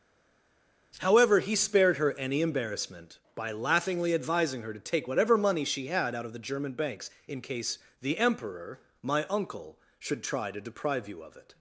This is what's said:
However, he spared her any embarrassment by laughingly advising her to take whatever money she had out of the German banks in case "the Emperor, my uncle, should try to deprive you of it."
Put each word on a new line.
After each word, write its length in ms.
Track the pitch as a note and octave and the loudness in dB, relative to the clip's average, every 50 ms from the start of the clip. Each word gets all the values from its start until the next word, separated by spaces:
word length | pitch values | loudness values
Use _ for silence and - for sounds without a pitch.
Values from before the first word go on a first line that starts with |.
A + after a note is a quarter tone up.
| _ _ _ _ _ _ _ _ _ _ _ _ _ _ _ _ _ _ - - | _ _ _ _ _ _ _ _ _ _ _ _ _ _ _ _ _ _ -14 -2
However, 400 | - F#3 G3+ A#3 B3 G#3 G#3 F#3 | 4 6 8 8 8 8 6 4
he 160 | C3+ G3 G#3+ | 4 2 0
spared 420 | G3 - - - G3 F#3+ F#3 D#3+ | 0 0 4 6 6 8 6 6
her 160 | C3 D3+ C#3+ C3+ | 4 0 0 0
any 260 | - C3+ C3 C#3 D3 | 0 -2 -2 0 0
embarrassment 760 | E3 E3 C#3 C3+ A#2 A2 G#2 G2 - - F#2 E2+ E2+ E2 - - _ _ _ | 0 0 0 -2 -2 -2 -4 -6 -6 -8 -10 -16 -16 -18 -20 -20 _ _ _
by 160 | - A2 A2+ | -8 -6 -6
laughingly 600 | G#2+ G#2+ A#2 C#3 D#3+ F3 E3+ F#3+ F3+ F3 F3 E3+ E3 | -6 -4 0 2 2 2 2 0 -2 0 2 2 0
advising 480 | D#3+ C3+ C#3 E3 E3+ E3+ C#3+ C3 B2 | 0 0 0 2 2 2 0 0 -6
her 100 | A2 A2+ | -6 -8
to 80 | G#2+ G#2+ | -10 -10
take 280 | - - - D#3 - | -4 -2 -2 -2 0
whatever 300 | B2 C3 E3 G#3+ G#3 A#3 G#3+ | 0 0 2 4 4 4 4
money 260 | G3+ G3+ F#3 D#3+ C#3+ | 4 2 2 0 -2
she 240 | - - C#3 C3 C3+ | -2 -4 -4 -4 -4
had 260 | F3 F#3 D3 A#2+ A#2+ | -2 -2 -2 -2 -4
out 120 | A#2+ A#2 | -4 -6
of 60 | A#2 | -8
the 60 | A2+ A#2 | -10 -10
German 360 | A2+ - C3+ C#3 C#3+ C#3 B2+ | -6 -6 -4 -4 -4 -4 -4
banks 360 | A#2 D#3 C#3+ A2 F2+ - - - - _ - | -4 -4 -4 -4 -8 -12 -16 -16 -18 _ -10
in 140 | D3 C3 | -10 -10
case 360 | - - C3+ A#2+ A2+ - - - - - _ _ | -6 -6 -6 -4 -4 -6 -6 -8 -12 -20 _ _
"the 160 | B2 C3+ E3 - | -4 -4 0 2
Emperor, 600 | A3+ B3 A#3 - B2 G#2 F2+ F2 E2+ G2 B2+ - _ _ _ _ | 2 0 0 0 -6 -8 -8 -8 -10 -12 -12 -14 _ _ _ _
my 220 | - B2+ C#3+ D3+ D3+ | -4 0 0 0 0
uncle, 540 | - G3 G#3+ F#3 - - G2 D#2+ D#2 - _ _ _ _ _ | 0 -2 -2 -2 -4 -6 -10 -10 -12 -16 _ _ _ _ _
should 240 | - - D3 A#2+ | -6 -4 -4 -4
try 300 | - - - C3 A2 G2+ | -4 -4 -4 -4 -4 -4
to 80 | F#2+ G#2 | -8 -8
deprive 480 | G2+ A2+ A2 - - D3 C#3 C3 A2 G#2+ | -10 -10 -12 -6 -4 -2 -2 -2 -4 -8
you 140 | G2 E2 | -12 -12
of 140 | D#2 D#2 - | -14 -16 -18
it." 140 | C#2+ - - - _ | -20 -20 -20 -20 _